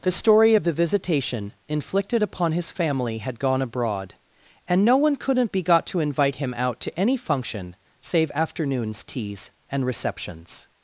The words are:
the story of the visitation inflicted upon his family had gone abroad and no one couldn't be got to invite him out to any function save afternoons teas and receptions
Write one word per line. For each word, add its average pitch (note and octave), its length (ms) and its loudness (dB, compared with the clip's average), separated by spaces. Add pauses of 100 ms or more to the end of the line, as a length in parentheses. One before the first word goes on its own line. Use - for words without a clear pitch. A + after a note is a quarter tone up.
the F#3 80 2
story A3 440 6
of G3+ 100 4
the E3 80 2
visitation D3 800 0 (160)
inflicted G3 560 0
upon E3 300 -2
his E3+ 180 -2
family C3 460 -2
had A#2 200 -6
gone C3 240 0
abroad A2 540 -2 (500)
and F#3 200 4
no B3 100 6
one C#4+ 220 2
couldn't B3+ 340 0
be F#3+ 100 0
got E3 260 4
to F3+ 120 -2
invite C#3+ 360 0
him B2 180 -4
out B2 280 -2
to - 160 -8
any A#3 200 0
function G#2+ 580 -6 (240)
save D#3+ 340 0
afternoons C#3 720 -2
teas G#2 480 -8 (180)
and C3+ 160 -2
receptions - 840 -6 (140)